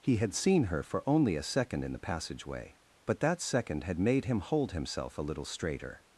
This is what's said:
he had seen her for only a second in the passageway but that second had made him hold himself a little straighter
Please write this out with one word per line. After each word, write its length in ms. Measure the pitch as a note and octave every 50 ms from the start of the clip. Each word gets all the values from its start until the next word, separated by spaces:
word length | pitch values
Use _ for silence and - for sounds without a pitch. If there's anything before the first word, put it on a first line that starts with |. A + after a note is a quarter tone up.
he 160 | - - B2+
had 160 | G2+ A#2 G#2 -
seen 320 | - - G3 F#3+ F3 B2
her 160 | F2 E2+ C#2+
for 260 | - - - - -
only 280 | C3+ D3 D#3+ D3+ A2 E2
a 80 | C#2+ C#2+
second 400 | - - C#3 A#2+ - - D2 C2+
in 100 | C2+
the 80 | C2 B1
passageway 800 | - - F2 E2 - - C2+ B1 - D2 C2 B1 A1 - - _ _ _ _ _ _
but 140 | - G#2+ -
that 220 | - D3+ F3 -
second 420 | - - - B2 - - E2+ D2
had 160 | C#2 F#2 F2+ D#2+
made 280 | F#2+ A#2 C3 C3+ -
him 120 | A#2 B2 G#2
hold 320 | E2+ - D#3 D3+ C3+ G#2
himself 480 | - D#2+ C2+ - - - C2 B1+ - -
a 40 |
little 220 | D2+ D2 D2+ D2 C#2+
straighter 600 | - - - - E2 C#2+ C2+ C#2+ A#1+ - - - _ _